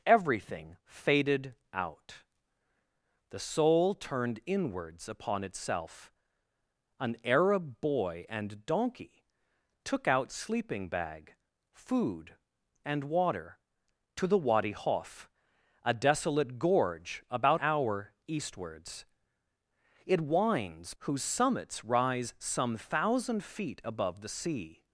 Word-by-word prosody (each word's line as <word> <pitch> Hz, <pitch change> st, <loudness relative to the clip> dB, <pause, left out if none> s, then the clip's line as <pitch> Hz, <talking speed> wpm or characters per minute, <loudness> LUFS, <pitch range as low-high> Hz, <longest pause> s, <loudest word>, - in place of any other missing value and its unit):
Everything 105 Hz, -, +4 dB
faded 140 Hz, -2 st, +2 dB, 0.2 s
out. -, -, -6 dB, 1.1 s
The -, -, -10 dB
soul 165 Hz, +5 st, +5 dB
turned 120 Hz, -, -3 dB
inwards 90 Hz, -, -3 dB
upon 100 Hz, -2 st, -4 dB
itself. 95 Hz, -, -6 dB, 0.9 s
An 120 Hz, -3 st, -2 dB
Arab 175 Hz, -, +4 dB
boy 90 Hz, -, -1 dB
and 105 Hz, -1 st, -7 dB
donkey 230 Hz, +8 st, -2 dB, 0.6 s
took 275 Hz, -1 st, -3 dB
out 130 Hz, -1 st, +4 dB
sleeping 215 Hz, -, -4 dB
bag, 80 Hz, -2 st, -6 dB, 0.4 s
food 85 Hz, -, -3 dB, 0.5 s
and 145 Hz, -1 st, -2 dB
water 170 Hz, +3 st, 0 dB, 0.6 s
to 190 Hz, -, 0 dB
the 205 Hz, +2 st, +6 dB
Wadi 110 Hz, -, +3 dB
Hof, -, -, -4 dB, 0.5 s
a 120 Hz, -, +3 dB
desolate 145 Hz, 0 st, +2 dB
gorge 90 Hz, -, +2 dB
about 135 Hz, +6 st, +4 dB
hour 110 Hz, -10 st, 0 dB
eastwards. 90 Hz, -, -7 dB, 1.0 s
It 185 Hz, -2 st, +3 dB
winds 145 Hz, -, +1 dB
whose 140 Hz, -4 st, -2 dB
summits 245 Hz, -, +1 dB
rise 125 Hz, 0 st, +1 dB
some 120 Hz, -2 st, -1 dB
thousand 210 Hz, -, 0 dB
feet 210 Hz, +3 st, -8 dB
above 105 Hz, -4 st, -3 dB
the 105 Hz, -, -11 dB
sea. 105 Hz, -, -5 dB
130 Hz, 100 wpm, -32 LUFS, 105-170 Hz, 1.1 s, the